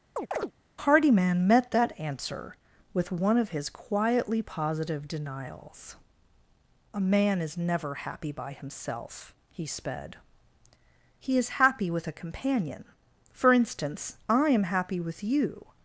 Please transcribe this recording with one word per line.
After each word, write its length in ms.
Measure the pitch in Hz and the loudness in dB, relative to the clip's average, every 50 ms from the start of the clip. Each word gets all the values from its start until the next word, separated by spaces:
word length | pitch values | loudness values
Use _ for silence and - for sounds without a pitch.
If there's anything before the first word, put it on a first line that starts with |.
| _ _ _ - 302 - - 415 349 202 _ _ _ _ _ - - | _ _ _ -8 -6 -4 -4 -4 -4 -4 _ _ _ _ _ -2 4
Hardyman 600 | 285 285 311 294 302 240 190 185 180 180 180 180 | 6 6 6 8 6 6 6 6 4 2 2 6
met 260 | 190 220 254 247 - | 6 6 6 6 2
that 200 | - 226 240 143 - - | 2 2 2 0 -2 -8
answer 560 | 160 151 139 127 - - - - - - - _ _ _ _ _ _ _ - | -6 -6 -6 -6 -8 -8 -8 -8 -10 -12 -16 _ _ _ _ _ _ _ -2
with 180 | 185 175 - | -2 -2 -2
one 240 | 190 165 185 202 226 | -2 0 2 4 4
of 140 | 240 226 - | 4 2 0
his 180 | - 147 143 | -4 -6 -6
quietly 720 | - - - - - 202 202 214 226 240 247 - - 226 226 | -6 -12 -14 -8 -4 -2 0 2 2 2 2 0 0 -2 -2
positive 680 | 220 - - 170 156 156 160 156 160 156 160 143 147 147 | -2 -4 -6 -4 -2 -2 -2 -2 -2 -4 -4 -6 -6 -8
denials. 880 | 165 151 151 143 135 135 131 131 - - - - - - - - - - _ _ _ _ _ _ _ _ _ _ _ _ _ _ _ _ _ _ - | -8 -6 -6 -6 -8 -8 -10 -10 -12 -14 -16 -18 -20 -20 -20 -20 -20 -20 _ _ _ _ _ _ _ _ _ _ _ _ _ _ _ _ _ _ -4
"A 80 | 202 | 0
man 400 | 190 185 202 202 202 208 196 180 | 2 4 4 4 4 4 2 0
is 160 | 160 156 - | -2 -4 -4
never 480 | 170 170 170 170 165 - 143 139 - - | -2 0 0 0 0 -2 -6 -8 -6 -8
happy 260 | 143 - - - 151 | -8 -8 -6 -8 -8
by 220 | 143 - 123 139 143 | -6 -6 -8 -10 -10
himself," 800 | - - 131 - - - - 117 117 - - - - - - - _ _ _ | -12 -12 -12 -12 -10 -8 -6 -6 -6 -8 -12 -16 -18 -18 -20 -20 _ _ _
he 160 | _ - 160 | _ -8 -8
sped. 520 | 147 - - _ - - - 71 165 - - - _ _ _ _ _ _ _ _ - _ _ _ _ _ _ _ _ _ _ | -8 -8 -8 _ -8 -8 -6 -10 -12 -16 -18 -20 _ _ _ _ _ _ _ _ -20 _ _ _ _ _ _ _ _ _ _
"He 200 | - - 262 254 | -4 0 0 0
is 180 | 240 - - | 0 0 2
happy 320 | - 262 262 262 - 202 170 | 4 4 4 4 0 -4 -2
with 180 | 165 170 - | -2 -2 -4
a 120 | 160 - - | -6 -10 -8
companion. 680 | - 165 175 - - 269 269 240 170 151 - - - - _ _ _ _ _ _ _ _ _ | -10 -10 -10 -4 -2 0 0 0 0 -2 -6 -10 -14 -20 _ _ _ _ _ _ _ _ _
For 220 | - - 254 247 | 4 6 6 6
instance, 640 | 247 233 - - - - 143 175 - - - - - - | 6 4 2 -2 -6 -6 -6 -6 -8 -12 -14 -14 -14 -2
I 220 | - 220 254 302 311 | 0 2 2 4 4
am 140 | 262 214 196 | 4 2 2
happy 360 | 170 190 185 180 - 190 180 | 2 0 -2 -2 -2 -4 -4
with 240 | 165 165 160 - 202 | -4 -4 -6 -6 -4
you." 420 | 208 262 294 254 160 - - - - _ _ | 0 0 2 2 0 -2 -8 -18 -20 _ _